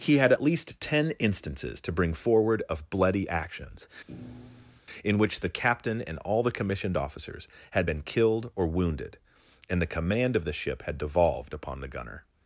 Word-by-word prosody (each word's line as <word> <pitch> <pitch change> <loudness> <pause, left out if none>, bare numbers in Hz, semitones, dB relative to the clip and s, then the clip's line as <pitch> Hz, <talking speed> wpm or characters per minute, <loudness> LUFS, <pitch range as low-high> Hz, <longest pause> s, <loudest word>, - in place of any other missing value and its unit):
He 150 -2 +5
had 130 -2 +7
at - - +6
least 155 +3 +2
ten 150 +1 +2
instances 100 -6 0
to - - -3
bring 85 -1 +1
forward 110 +4 +3
of 80 0 -6
bloody 95 0 +2
actions, 85 0 -6 1.1
in 105 0 +2
which 105 0 +2
the 95 - -2
captain 120 +3 0
and 80 -6 -8
all 105 +8 0
the 120 0 +1
commissioned 95 -2 -2
officers - - -8 0.2
had - - +1
been 75 -1 -2
killed 115 +5 +1
or 90 - +1
wounded, 85 -2 -2 0.5
and 90 -1 0
the 85 - -1
command 105 +10 0
of - - +1
the - - -3
ship - - -4
had - - -7
devolved 80 +3 +1
upon 65 +1 -9
the 70 - -9
gunner. - - -12
95 Hz, 180 wpm, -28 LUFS, 85-115 Hz, 1.1 s, had